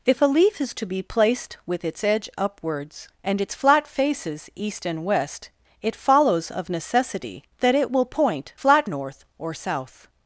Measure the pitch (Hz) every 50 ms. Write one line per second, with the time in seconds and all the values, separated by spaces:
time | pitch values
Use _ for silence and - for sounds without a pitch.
0 | _ - 254 - 294 277 277 311 359 427 - - 285 240 - - 220 180 185 190
1 | 185 _ - 233 214 214 247 - - - - - _ - 180 175 - 160 - -
2 | - 208 214 220 - - _ - 190 202 _ - - 160 156 143 147 151 - -
3 | - - _ _ - 196 196 196 196 - - - - 269 285 302 294 - - -
4 | 269 294 294 - - 165 151 151 - - _ - 208 214 - - - 175 165 160
5 | 160 190 208 156 135 - - - - - _ _ _ _ _ _ - 226 - -
6 | - - 269 285 302 254 180 165 - - - 185 170 - 175 165 - - - 247
7 | 262 - - - - 113 92 101 _ _ _ _ 254 247 254 285 277 - 240 262
8 | 254 254 - - 302 240 165 135 - - _ - - 269 285 302 196 208 160 139
9 | 135 135 135 _ - _ _ _ 160 160 156 - - 196 165 139 131 - _ -
10 | - _ _ _ _